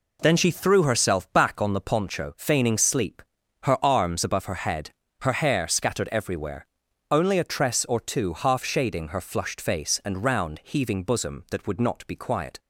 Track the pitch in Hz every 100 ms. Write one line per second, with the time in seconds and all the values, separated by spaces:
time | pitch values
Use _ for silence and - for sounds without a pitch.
0 | _ _ 156 170 185 - 185 202 147 117
1 | - 98 - 175 135 - 104 98 - 113
2 | 92 - 73 - - 147 120 110 - 139
3 | 104 - - _ _ _ - 131 143 127
4 | 87 85 104 95 - 90 104 80 76 _
5 | _ _ 135 120 151 107 82 - 113 -
6 | 101 110 - 85 73 71 - _ _ _
7 | _ 147 185 190 151 - 135 - - 117
8 | - 143 95 80 135 127 - 156 120 87
9 | 80 92 - 110 - - - 87 71 -
10 | 104 92 123 120 85 78 - 156 123 98
11 | 90 120 80 69 - 98 - 90 120 -
12 | - 85 - 110 69 -